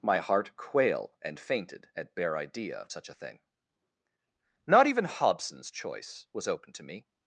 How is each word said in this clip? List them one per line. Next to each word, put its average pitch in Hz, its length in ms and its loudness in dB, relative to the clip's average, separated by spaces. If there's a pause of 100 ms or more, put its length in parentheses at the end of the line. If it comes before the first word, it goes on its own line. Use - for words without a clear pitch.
My 101 160 4
heart 98 400 0
quail 101 640 2
and 78 180 -8
fainted - 560 -6
at 82 200 -10
bare 82 220 0
idea 76 400 -6
of - 160 -12
such - 180 -12
a - 60 -18
thing. - 240 -14 (1300)
Not 233 180 10
even 240 200 2
Hobson's - 680 0
choice - 600 -12
was 104 160 -6
open 85 260 -4
to 80 100 -16
me. 71 240 -14 (180)